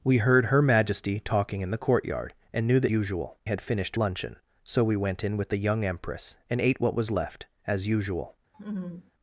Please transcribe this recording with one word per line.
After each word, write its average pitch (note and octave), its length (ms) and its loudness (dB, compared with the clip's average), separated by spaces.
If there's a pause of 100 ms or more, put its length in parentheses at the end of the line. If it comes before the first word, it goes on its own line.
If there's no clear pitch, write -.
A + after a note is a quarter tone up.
We C3 140 4
heard B2 300 4
Her C#3 160 4
Majesty A2 560 2
talking G2+ 420 -2
in F#2 80 -4
the A2 80 -2
courtyard, C2+ 560 0 (180)
and A2+ 140 -2
knew B2+ 140 4
that B2+ 120 2
usual G2 520 -2
had G#2 160 -2
finished G#2 380 -4
luncheon, F#2+ 440 -4 (260)
so - 180 0
we A2 140 4
went G2 260 -2
in G#2 140 -2
with G2+ 140 -2
the G#2 80 0
Young G#2+ 260 0
Empress, - 540 -6 (120)
and B2 120 -2
ate C3 180 2
what G#2+ 160 0
was A2 160 -2
left, F2 360 -4 (200)
as G2+ 220 -2
usual. G2 480 -4 (840)